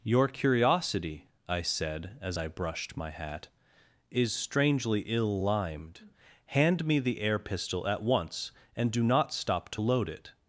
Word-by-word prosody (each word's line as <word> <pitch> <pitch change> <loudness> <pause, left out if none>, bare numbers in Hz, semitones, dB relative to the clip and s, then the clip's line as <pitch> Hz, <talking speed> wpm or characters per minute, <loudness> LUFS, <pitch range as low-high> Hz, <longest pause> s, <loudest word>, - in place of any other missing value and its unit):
"Your 125 +4 +5
curiosity," 125 - +2 0.2
I 90 0 -1
said 80 - -3
as 90 -2 -4
I 80 -1 -3
brushed 80 +1 -5
my 80 -1 -6
hat, 75 -1 -9 0.6
"is 120 -3 +2
strangely 125 -3 +2
ill 105 -4 0
limed. 95 - -3 0.4
Hand 165 +4 +3
me 150 -2 +4
the 125 -3 -1
air 105 0 +1
pistol 90 -1 -4
at 105 +1 0
once, 115 -8 0 0.2
and 120 0 +1
do 120 +1 +1
not 120 +3 +4
stop - - -1
to 105 - -5
load 120 0 +2
it - - -12
105 Hz, 155 wpm, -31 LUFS, 90-125 Hz, 0.6 s, Your